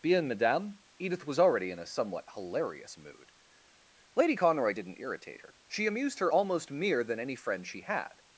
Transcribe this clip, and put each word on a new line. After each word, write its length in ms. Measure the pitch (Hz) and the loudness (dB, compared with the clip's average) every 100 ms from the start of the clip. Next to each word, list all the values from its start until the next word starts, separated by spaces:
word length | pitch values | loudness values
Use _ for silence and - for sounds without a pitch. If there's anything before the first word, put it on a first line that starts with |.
'Bien, 260 | 160 180 147 | 4 4 2
madame.' 520 | 107 113 147 208 202 _ _ | 2 4 4 -2 -12 _ _
Edith 260 | 185 175 147 | -6 -4 -2
was 120 | 139 | 6
already 320 | 180 113 92 | 6 6 -2
in 80 | 87 | -6
a 60 | |
somewhat 400 | 85 - 107 85 - | -6 -4 -2 -4 -8
hilarious 640 | - 90 110 135 73 - - | -12 -4 -2 -2 -6 -16 -18
mood. 340 | 73 - 67 _ _ _ _ _ _ _ _ | -18 -20 -20 _ _ _ _ _ _ _ _
Lady 200 | - 330 | 2 4
Conroy 400 | 233 175 156 110 | 4 4 4 2
didn't 280 | 101 92 90 | 0 -8 -10
irritate 420 | 127 90 - - | -8 -8 -10 -16
her; 140 | - - _ | -20 -20 _
she 200 | - 214 | -2 -2
amused 320 | 214 277 - | 0 -4 0
her 120 | 180 | 2
almost 420 | 160 196 175 - | 4 2 -2 -2
mere 340 | 143 196 135 | -4 0 0
than 140 | 113 113 | 0 -4
any 160 | 127 127 | -4 -6
friend 300 | - 95 90 | -4 -4 -6
she 160 | 98 | -12
had. 400 | 95 190 - - _ | -6 -6 -6 -14 _